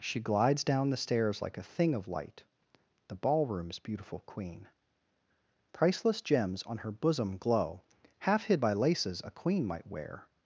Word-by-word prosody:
She - - -2
glides 120 +6 +3
down 140 -1 +2
the 135 - 0
stairs 110 -4 +1
like - - -6
a 90 - -8
thing 165 - +1
of 100 -6 -6
light, 80 -6 -8 0.6
The - - -10
ballroom's 100 - 0
beautiful 105 -1 -8
queen. 90 -5 -11 1.1
Priceless 210 +7 +3
gems 95 - +1
on 115 -1 -7
her 110 0 -7
bosom 115 -5 0
glow 100 -5 +1 0.4
Half 210 +3 +3
hid 195 -8 +4
by 110 -5 +3
laces 100 - +1
a - - -11
queen 175 -2 0
might 85 -3 -7
wear. - - -10
115 Hz, 160 wpm, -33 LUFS, 95-150 Hz, 1.1 s, hid